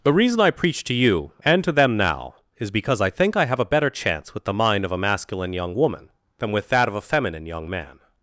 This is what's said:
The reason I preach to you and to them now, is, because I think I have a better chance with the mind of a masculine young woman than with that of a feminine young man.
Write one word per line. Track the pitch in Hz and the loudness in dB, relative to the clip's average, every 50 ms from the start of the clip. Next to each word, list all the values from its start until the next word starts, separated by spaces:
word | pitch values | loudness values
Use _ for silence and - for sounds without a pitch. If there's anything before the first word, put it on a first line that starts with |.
| _ | _
The | 139 147 | 2 4
reason | 185 240 247 233 226 | 4 2 2 2 4
I | 208 175 | 2 2
preach | - - - 175 - - - | 2 2 -2 -2 -2 -4 -6
to | - 123 | -4 0
you | 120 127 120 95 80 71 71 _ _ - | 2 4 4 2 2 -2 -8 _ _ 2
and | 143 165 190 175 | 2 2 4 2
to | 180 151 | 0 2
them | 143 139 127 113 | 4 4 4 4
now, | 104 98 87 78 65 60 65 - _ _ _ _ | 2 2 0 0 -2 -8 -14 -18 _ _ _ _
is, | _ 120 101 | _ -8 -2
because | 98 110 - - 131 104 | -2 -2 0 0 0 2
I | - 226 | 0 -2
think | - - 185 202 208 | 2 2 0 2 2
I | 208 160 | 0 0
have | 120 131 127 | 0 0 -2
a | 120 | 0
better | - 143 151 147 139 | 0 0 0 0 0
chance | - - - 98 82 76 - - - | -4 -2 -2 -2 -2 -2 -8 -12 -14
with | - _ | -8 _
the | - 98 | -4 -2
mind | 104 113 110 104 101 95 | 0 2 2 2 0 0
of | 87 92 | -2 -2
a | |
masculine | 90 98 101 101 95 - - 107 92 92 90 90 | -2 0 0 0 -2 -4 -8 -6 -6 -6 -6 -4
young | 90 87 90 90 | -6 -6 -6 -2
woman | 113 156 139 92 - - _ _ _ _ _ _ _ | 0 0 0 0 -6 -14 _ _ _ _ _ _ _
than | 117 107 104 | -6 -2 -2
with | 104 - - | -4 -2 0
that | 131 123 123 | 2 2 2
of | 110 101 | 0 -2
a | 104 | -8
feminine | - - - 151 127 92 80 80 80 | -6 -2 -2 -2 -2 -2 -6 -6 -10
young | 80 82 82 80 82 | -10 -10 -10 -8 -8
man. | 92 90 78 - - _ _ _ _ _ | -8 -8 -8 -12 -18 _ _ _ _ _